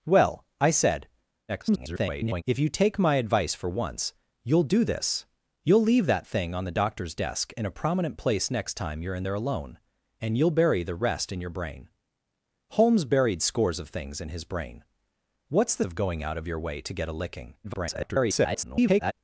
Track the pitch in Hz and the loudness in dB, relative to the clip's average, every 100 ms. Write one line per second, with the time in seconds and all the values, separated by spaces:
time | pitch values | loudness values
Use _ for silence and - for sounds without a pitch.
0 | - 185 92 78 _ _ 147 160 117 76 | 6 6 6 0 _ _ 2 4 2 2
1 | - _ _ _ - 98 - 208 - 87 | -6 _ _ _ -8 -4 0 0 0 -2
2 | 95 73 113 90 107 120 151 - 208 208 | -2 -2 -2 -2 0 0 0 2 2 4
3 | 170 139 113 107 80 - 92 92 82 58 | 2 2 2 2 2 -2 -4 -2 -4 -6
4 | - _ _ _ 117 160 135 226 170 - | -10 _ _ _ 2 2 4 2 2 -2
5 | - - - _ _ _ 135 208 220 247 | -4 -6 -10 _ _ _ 4 6 6 4
6 | 165 92 - 107 85 90 92 87 104 - | 4 0 0 -2 -2 -2 -2 0 0 -2
7 | 87 - 80 - - - 101 - 156 185 | -8 -4 -4 -4 -8 -6 -6 -4 -2 0
8 | 165 - 131 104 - 120 - - 85 78 | -2 -2 -2 0 -2 -4 -6 -6 -6 -4
9 | 90 90 95 101 127 107 67 - _ _ | -6 -4 -4 -4 -4 -4 -8 -16 _ _
10 | _ _ 113 113 165 160 165 101 85 87 | _ _ -2 2 4 4 4 2 -2 -2
11 | 117 82 - 92 87 87 82 69 - _ | -2 -2 -4 -6 -6 -6 -8 -10 -18 _
12 | _ _ _ _ _ _ _ - 233 226 | _ _ _ _ _ _ _ 4 6 4
13 | 131 135 123 87 - - 101 85 78 87 | 4 2 4 2 -2 2 0 0 -8 -8
14 | 71 76 78 85 80 90 67 60 _ _ | -8 -8 -8 -10 -6 -6 -6 -12 _ _
15 | _ _ _ _ _ 156 226 - 101 85 | _ _ _ _ _ 0 0 0 -4 0
16 | 98 82 76 80 82 80 80 73 - 90 | -2 -2 -4 -4 -4 -4 -4 -6 -8 -6
17 | 80 80 87 - 60 - 101 92 85 - | -6 -4 -8 -8 -16 -16 -10 -6 -6 -6
18 | - 135 117 - 127 98 - - 240 196 | -2 0 0 2 0 0 -4 0 4 2
19 | 185 - | 0 -4